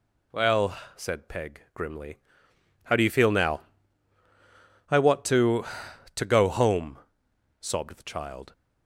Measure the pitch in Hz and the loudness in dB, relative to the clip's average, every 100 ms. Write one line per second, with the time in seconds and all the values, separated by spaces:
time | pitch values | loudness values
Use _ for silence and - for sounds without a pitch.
0 | _ _ _ 110 113 110 101 92 - - | _ _ _ -2 2 2 0 -4 -20 -12
1 | - 80 _ 90 76 73 _ - 78 78 | -10 -10 _ -12 -12 -16 _ -10 -10 -8
2 | 73 - _ _ _ _ _ _ - 117 | -14 -16 _ _ _ _ _ _ 0 2
3 | 110 - 113 101 85 76 _ _ _ _ | 4 4 4 4 0 -2 _ _ _ _
4 | _ _ _ _ _ - _ _ _ 143 | _ _ _ _ _ -20 _ _ _ 2
5 | 143 139 - 131 120 117 - - - - | 4 2 2 2 2 0 -6 -14 -16 -20
6 | - - 104 117 95 113 117 92 78 67 | -16 -10 2 4 4 2 2 2 -4 -16
7 | _ _ _ _ _ _ - 95 73 - | _ _ _ _ _ _ -8 -6 -8 -14
8 | - 85 71 65 65 _ _ _ | -12 -10 -10 -14 -18 _ _ _